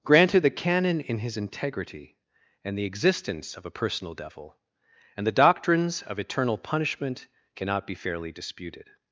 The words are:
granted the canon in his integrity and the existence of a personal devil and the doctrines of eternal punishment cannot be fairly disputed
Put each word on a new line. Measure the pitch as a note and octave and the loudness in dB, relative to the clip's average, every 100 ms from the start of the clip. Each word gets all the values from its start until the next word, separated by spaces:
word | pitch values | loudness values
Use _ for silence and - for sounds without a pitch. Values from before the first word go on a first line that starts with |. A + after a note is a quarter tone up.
granted | - D3+ F3+ F#3 | 8 8 8 6
the | D3+ | 4
canon | - F3 F3+ F#3 E3 | 0 0 2 2 0
in | C#3+ A#2 | -2 -4
his | A#2 G#2+ | -4 -4
integrity | G2+ - C#3+ A2+ F2+ D2+ C#2+ _ _ _ _ _ | -6 -6 -6 -4 -8 -10 -16 _ _ _ _ _
and | G2 G2+ | -6 -4
the | G2+ | -4
existence | G2+ D#3+ F3+ - E2 - | 2 2 2 -6 -8 -10
of | - F2+ | -12 -14
a | |
personal | - A2 - F2+ | -4 -4 -4 -8
devil | D#2+ D2+ - D2+ _ _ _ _ _ _ - | -10 -12 -14 -18 _ _ _ _ _ _ -2
and | G#2 | 0
the | |
doctrines | G#2 C#3 A#2 - E3 E3+ E3+ | 6 6 6 2 2 2 -4
of | - G2+ | -8 -6
eternal | G2 - B2 G#2+ | -4 -2 0 -2
punishment | - D#3 D#3 - C#3 B2+ - _ _ - | -2 -2 -2 -4 -6 -6 -12 _ _ -8
cannot | F#2+ G2 | -2 -2
be | - F#2 | -4 -6
fairly | F#2 E2+ E2 | -4 -4 -8
disputed | E2 - - F2 D#2+ - _ _ | -10 -14 -10 -12 -12 -20 _ _